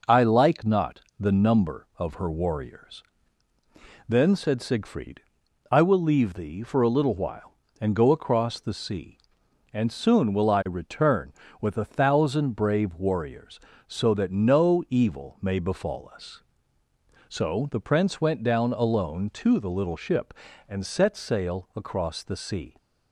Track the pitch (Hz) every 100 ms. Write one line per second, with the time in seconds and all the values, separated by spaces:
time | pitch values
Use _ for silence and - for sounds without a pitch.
0 | - 123 117 117 151 - 107 104 71 -
1 | _ _ 101 98 107 113 85 64 _ -
2 | 87 - 90 80 90 151 123 - - -
3 | _ _ _ _ _ _ _ _ - -
4 | - 117 160 196 - 127 - 120 - 76
5 | 60 - _ _ _ _ _ 135 175 190
6 | 160 147 110 87 78 87 117 135 117 123
7 | 143 95 78 55 - _ _ _ 110 104
8 | 123 151 - 117 117 - - 101 - 98
9 | - _ _ _ _ _ _ 104 113 -
10 | - 233 117 101 107 101 95 87 87 -
11 | 151 110 67 _ - - 107 113 104 -
12 | 139 143 156 143 147 107 107 104 104 80
13 | 95 92 135 123 - - - - _ -
14 | 117 104 92 95 110 143 175 175 - 123
15 | 117 67 69 - 95 95 87 - 80 64
16 | - - - - _ _ _ _ _ _
17 | _ _ _ - 87 92 143 113 - 151
18 | 190 - 156 160 113 117 120 123 117 113
19 | 82 80 104 - 226 233 95 92 90 82
20 | - 175 - - - - _ 98 95 -
21 | 202 - - 110 90 92 - - - -
22 | 90 - - 101 - 95 62 _ _ _
23 | _